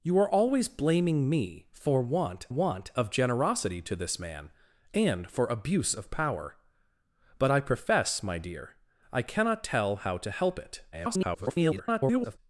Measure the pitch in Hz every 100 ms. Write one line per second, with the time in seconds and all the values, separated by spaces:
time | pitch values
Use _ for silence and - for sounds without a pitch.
0 | 160 180 202 196 240 269 226 - 147 170
1 | 175 156 135 160 92 80 - - 151 135
2 | 123 165 156 92 - 131 185 95 - -
3 | 110 - 127 120 160 - 98 90 - 90
4 | 87 - 85 76 73 _ _ _ _ 202
5 | 214 90 90 - 120 117 131 190 113 -
6 | - - 156 90 76 - _ _ _ _
7 | _ _ _ - 135 139 139 123 - 214
8 | - - 98 85 87 80 60 _ _ _
9 | _ 127 120 208 226 220 - 127 101 101
10 | 98 90 104 - 185 180 - - - -
11 | - 190 185 85 - - 165 185 - 226
12 | 135 254 240 -